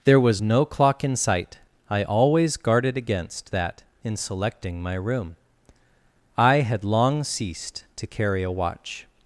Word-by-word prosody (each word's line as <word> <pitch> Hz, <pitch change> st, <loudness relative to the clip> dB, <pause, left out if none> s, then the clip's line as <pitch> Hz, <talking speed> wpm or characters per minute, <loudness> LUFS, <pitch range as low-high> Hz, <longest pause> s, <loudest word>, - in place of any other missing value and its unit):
There 135 Hz, 0 st, +8 dB
was 115 Hz, -5 st, +3 dB
no 115 Hz, +6 st, +3 dB
clock 140 Hz, -1 st, +2 dB
in 135 Hz, -3 st, -1 dB
sight 90 Hz, -5 st, 0 dB, 0.3 s
I 100 Hz, -1 st, 0 dB
always 145 Hz, +10 st, +3 dB
guarded 125 Hz, +3 st, +1 dB
against 105 Hz, -9 st, -5 dB
that -, -, -4 dB, 0.2 s
in 110 Hz, -2 st, -4 dB
selecting 95 Hz, -3 st, -5 dB
my 90 Hz, 0 st, -5 dB
room. 95 Hz, -3 st, -4 dB, 1.0 s
I 125 Hz, +4 st, +7 dB
had 110 Hz, -8 st, 0 dB
long 125 Hz, +8 st, +2 dB
ceased 105 Hz, -, -6 dB
to -, -, -8 dB
carry 100 Hz, -3 st, -2 dB
a 90 Hz, -, -3 dB
watch. 90 Hz, -1 st, -6 dB
115 Hz, 150 wpm, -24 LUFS, 95-130 Hz, 1.0 s, There